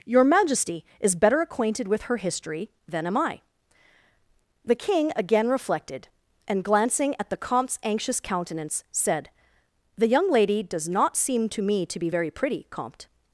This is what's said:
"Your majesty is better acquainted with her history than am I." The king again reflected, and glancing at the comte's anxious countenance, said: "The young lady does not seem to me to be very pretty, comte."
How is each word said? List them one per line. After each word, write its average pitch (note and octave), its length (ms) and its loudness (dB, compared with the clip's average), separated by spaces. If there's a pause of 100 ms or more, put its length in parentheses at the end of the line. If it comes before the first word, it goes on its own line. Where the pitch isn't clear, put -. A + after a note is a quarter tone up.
"Your B3 180 6
majesty C#4 600 2 (160)
is F#3+ 160 2
better A3 260 4
acquainted A3 460 -2
with G#3 160 -2
her A#3+ 140 -2
history E3+ 540 -6 (160)
than D#3+ 200 -4
am F#3+ 100 -2
I." C#4+ 240 -4 (1200)
The A#3 100 2
king D#4 400 0
again G#3+ 320 2
reflected, E3+ 600 -4 (400)
and G3 160 0
glancing B3 560 2
at - 100 -6
the F#3 80 -4
comte's B3+ 460 -2
anxious A3 360 -2
countenance, E3 720 -6
said: D#3+ 380 -2 (680)
"The A3+ 100 2
young D#4+ 240 2
lady G#3+ 320 2
does E3+ 260 -6
not G3+ 280 0
seem A3+ 320 0
to - 120 -6
me G3 240 0
to - 140 -10
be E3+ 100 -2
very E3+ 220 -2
pretty, F#3+ 400 -4
comte." - 380 -12 (260)